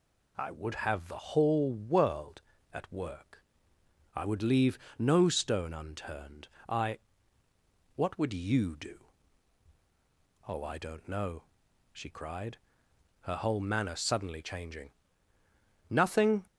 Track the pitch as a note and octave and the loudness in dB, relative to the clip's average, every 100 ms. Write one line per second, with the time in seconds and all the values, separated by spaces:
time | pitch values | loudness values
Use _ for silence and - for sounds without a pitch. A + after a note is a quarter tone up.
0 | _ _ _ - - - A2 A2+ A2 G#2 | _ _ _ -8 -8 -6 -6 -2 0 -2
1 | E2+ D#2 - D#3 D3+ D#3 C#3+ A2+ A2 F3+ | -4 -12 0 4 6 4 2 -2 2 4
2 | C#3+ D2+ D2+ - _ _ _ - - G2 | 4 2 -8 -16 _ _ _ -12 -8 -6
3 | F2+ C#2+ - - _ _ _ _ _ _ | -6 -8 -18 -20 _ _ _ _ _ _
4 | _ - F#2 G#2+ A2+ C3 B2+ - - - | _ -6 -2 0 4 6 4 2 -16 -2
5 | A#2 E3 F3+ - - G#2 E2 D#2+ D#2 D#2+ | 4 6 6 4 0 0 -2 -8 -10 -12
6 | - D2 C#2+ D2 - - - A#2 A2 G#2+ | -10 -12 -12 -18 -20 -20 -4 -2 -2 -4
7 | _ _ _ _ _ _ _ _ _ - | _ _ _ _ _ _ _ _ _ -2
8 | F3 - D3 F#2 F2+ C3 F#2 D2 - - | -2 0 -2 -2 2 2 2 -4 -12 -14
9 | - _ _ _ _ _ _ _ _ _ | -20 _ _ _ _ _ _ _ _ _
10 | _ _ _ _ - D#2 D2+ D#2 D#2+ D#2+ | _ _ _ _ -10 -8 -6 -8 -10 -12
11 | - G2 G2 E2 _ _ _ _ _ - | -6 -4 -4 -6 _ _ _ _ _ -14
12 | - - D#2 F2 A2 - _ _ _ _ | -14 -10 -10 -8 -10 -12 _ _ _ _
13 | _ _ - F2+ A2 G#2+ G2 G#2+ G2 E2 | _ _ -6 -2 0 0 0 0 -2 -4
14 | - A#2 G2 D#2+ - F2+ E2+ D#2 C#2 _ | 0 0 -2 -8 -8 -10 -10 -12 -14 _
15 | _ _ _ _ _ _ _ _ _ B2 | _ _ _ _ _ _ _ _ _ 4
16 | F3+ - G#3+ G#3+ - | 4 6 6 4 0